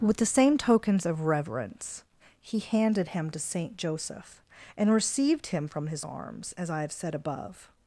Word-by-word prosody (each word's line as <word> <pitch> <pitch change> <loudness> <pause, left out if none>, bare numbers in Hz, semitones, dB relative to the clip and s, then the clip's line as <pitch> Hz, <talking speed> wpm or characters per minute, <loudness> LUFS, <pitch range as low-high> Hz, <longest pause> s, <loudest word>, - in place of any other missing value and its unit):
With 220 -1 +4
the 230 - +3
same 270 +6 +6
tokens 220 -7 +4
of 160 -2 -1
reverence 155 0 -3 0.4
He 220 - -3
handed 215 -4 +2
Him 160 -2 -4
to 155 - -8
saint 170 +6 -4
Joseph 160 -3 -6 0.4
and 210 +1 +5
received 275 +8 +3
Him 155 -5 -3
from 150 0 -6
his 155 -2 -6
arms, 215 -2 -10
as 175 -2 -6
I 155 -1 -2
have 150 0 -5
said 160 -4 -5
above. 145 -2 -9
180 Hz, 175 wpm, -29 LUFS, 155-220 Hz, 0.4 s, same